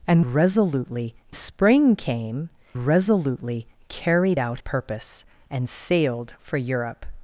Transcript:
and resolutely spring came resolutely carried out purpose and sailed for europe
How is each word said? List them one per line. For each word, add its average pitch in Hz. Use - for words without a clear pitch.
and 170
resolutely 139
spring 254
came 117
resolutely 139
carried 175
out 120
purpose -
and 123
sailed 127
for -
europe 120